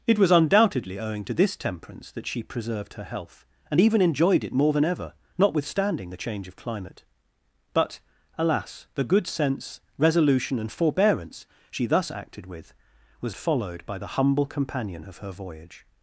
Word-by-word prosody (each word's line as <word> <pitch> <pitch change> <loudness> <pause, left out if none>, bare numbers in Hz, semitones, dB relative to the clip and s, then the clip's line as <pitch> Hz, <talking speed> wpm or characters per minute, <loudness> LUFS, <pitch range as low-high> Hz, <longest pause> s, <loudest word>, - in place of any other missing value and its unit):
It 225 -1 +5
was 195 -3 +5
undoubtedly 160 - +5
owing 110 -2 -5
to - - -4
this 190 +3 +3
temperance 90 -3 -8
that - - -9
she 120 - -3
preserved 115 -2 -6
her - - -9
health, - - -10 0.2
and - - +2
even 220 +2 +6
enjoyed 170 +1 +4
it - - -8
more 145 +4 +4
than 150 0 +3
ever, 175 +1 -3 0.2
notwithstanding 190 - +1
the 90 - -11
change 100 -1 -6
of 90 - -16
climate; 105 -6 -9 0.7
but, - - +1 0.4
alas! 160 -1 -1
the 135 - 0
good 185 - +2
sense, 145 -6 -3 0.2
resolution, 145 -4 +3
and 110 -1 -5
forbearance 165 - +1 0.2
she - - -2
thus - - +1
acted - - -11
with, 85 -3 -14 0.5
was 120 -5 -6
followed 105 - -3
by 100 - -7
the - - -9
humble 140 +1 +3
companion 130 - -5
of 95 0 -15
her 100 -2 -9
voyage. 85 -3 -13
135 Hz, 170 wpm, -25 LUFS, -, 0.7 s, even